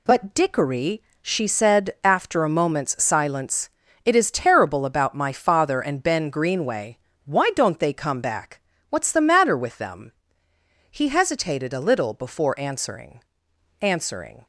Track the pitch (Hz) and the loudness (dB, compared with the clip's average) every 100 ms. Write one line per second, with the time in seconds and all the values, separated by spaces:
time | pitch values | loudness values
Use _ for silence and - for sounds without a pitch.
0 | - 240 196 - 381 - 143 123 147 214 | 4 2 2 -2 0 0 0 0 -4 -6
1 | _ _ - - 208 - 214 208 196 - | _ _ -8 -4 -2 2 4 4 2 0
2 | 196 185 - 170 156 160 170 151 135 - | 2 2 0 -2 0 0 0 -2 -4 -4
3 | - 160 147 135 135 - - _ _ _ | 0 2 0 -4 -6 -6 -8 _ _ _
4 | - 233 - - 359 359 165 143 135 143 | 2 2 2 0 4 6 4 0 -2 0
5 | 135 143 139 131 - 165 151 131 147 143 | 0 0 -6 -2 2 2 2 0 -4 -2
6 | 165 165 156 151 165 185 135 110 104 117 | 0 0 -2 -2 -2 0 -2 -6 -10 -16
7 | _ _ - 170 415 381 220 160 151 139 | _ _ -4 0 2 2 2 2 -2 -2
8 | 151 127 120 107 - - _ _ _ 311 | -4 -4 -4 -8 -12 -20 _ _ _ -4
9 | - 330 311 349 339 139 120 - 101 90 | 0 2 4 4 4 0 -2 -6 -12 -10
10 | 113 _ _ _ _ _ _ _ _ - | -20 _ _ _ _ _ _ _ _ -4
11 | 294 311 381 294 185 139 127 131 127 254 | 0 2 0 -2 -4 -4 -4 -2 0 2
12 | 120 107 127 - 147 - 139 131 - 101 | 0 -4 -10 -2 -2 0 -6 -6 -8 -10
13 | 64 117 _ _ _ _ _ _ 202 170 | -18 -20 _ _ _ _ _ _ -2 -2
14 | - 92 64 52 | -4 -10 -12 -16